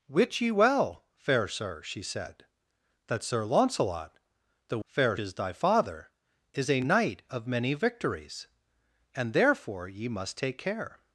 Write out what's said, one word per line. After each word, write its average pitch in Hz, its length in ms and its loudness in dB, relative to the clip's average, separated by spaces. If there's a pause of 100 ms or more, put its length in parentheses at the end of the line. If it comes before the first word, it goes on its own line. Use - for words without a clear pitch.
"Wit 175 340 0
ye 233 100 0
well, 208 600 4
fair 120 340 2
sir," 87 340 -6
she - 200 -10
said, - 440 -8 (600)
"that 113 160 -2
Sir 113 220 -2
Launcelot, 113 760 0 (480)
the 120 160 -2
fair 120 360 2
is 101 160 -6
thy 92 180 -4
father, 123 600 0 (420)
is 139 160 -2
a 135 100 4
knight 151 500 0
of 117 160 -8
many 123 280 0
victories, 139 760 -4 (680)
and 117 200 -4
therefore 123 540 0
ye 101 200 -6
must 95 300 -6
take 131 200 -4
care." 196 420 -6 (140)